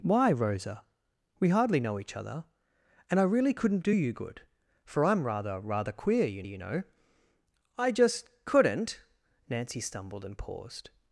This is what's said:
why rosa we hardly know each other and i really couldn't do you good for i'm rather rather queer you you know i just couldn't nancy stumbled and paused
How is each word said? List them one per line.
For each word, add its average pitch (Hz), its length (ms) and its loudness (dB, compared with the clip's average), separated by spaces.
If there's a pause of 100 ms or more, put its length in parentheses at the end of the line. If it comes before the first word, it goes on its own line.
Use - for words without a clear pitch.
why 226 300 4
rosa 104 520 0 (560)
we 185 100 4
hardly 208 300 4
know 110 200 -2
each - 160 -12
other 107 300 -8 (640)
and 180 100 4
i 190 40 6
really 247 300 4
couldn't 196 300 0
do 208 80 2
you 165 240 2
good - 300 -10 (420)
for 151 200 0
i'm 185 200 2
rather 104 340 -4
rather 104 320 -4
queer 220 360 0
you 98 160 -8
you 98 160 -10
know 98 260 -6 (960)
i 247 140 0
just 233 360 2 (160)
couldn't 202 580 2 (460)
nancy 120 320 -6
stumbled 98 440 -10
and 98 120 -12
paused - 540 -12 (200)